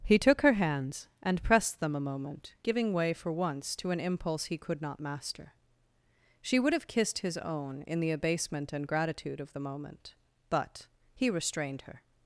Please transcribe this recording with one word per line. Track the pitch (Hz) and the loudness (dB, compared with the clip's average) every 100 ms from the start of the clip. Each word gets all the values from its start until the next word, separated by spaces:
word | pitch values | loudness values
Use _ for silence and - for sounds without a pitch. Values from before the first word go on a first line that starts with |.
He | - 208 | 8 8
took | 262 277 | 8 8
her | 294 | 6
hands, | 208 165 143 131 - - _ | 6 2 2 -4 -6 -14 _
and | 185 180 | 0 0
pressed | - 226 - - | 6 6 4 -2
them | 156 | -2
a | 147 | -2
moment, | 139 139 139 147 - - | -4 -6 -8 -10 -16 -6
giving | - 226 226 | -2 0 0
way | 175 165 | 2 0
for | 165 175 | -2 -4
once | 160 180 139 - - | -2 -2 -4 -8 -6
to | 180 | -4
an | 175 | -2
impulse | 170 180 175 156 | -2 -2 -2 -4
he | - 160 | -4 -6
could | - 151 | -4 -4
not | 151 - | -4 -6
master. | 147 143 - - - _ _ _ _ _ _ _ _ _ | -8 -6 -8 -12 -14 _ _ _ _ _ _ _ _ _
She | - 254 | 2 4
would | 269 | 4
have | 330 - | 2 0
kissed | 233 214 - | 0 0 0
his | 185 165 | -4 -4
own | - 156 139 135 - | -4 -6 -6 -10 -4
in | 165 | -2
the | 160 | 0
abasement | 156 160 165 - 151 143 | 0 0 0 -2 -4 -6
and | 143 147 | -6 -2
gratitude | 156 160 156 147 139 | 0 0 -4 -8 -8
of | 139 | -10
the | 139 | -8
moment. | 139 143 147 - - - _ _ _ | -8 -8 -12 -16 -20 -20 _ _ _
But | 156 - - - _ _ | -2 -2 -12 -20 _ _
he | - 254 | -2 0
restrained | 175 - - 143 135 | 0 -2 -4 -6 -6
her. | - - _ _ | -12 -20 _ _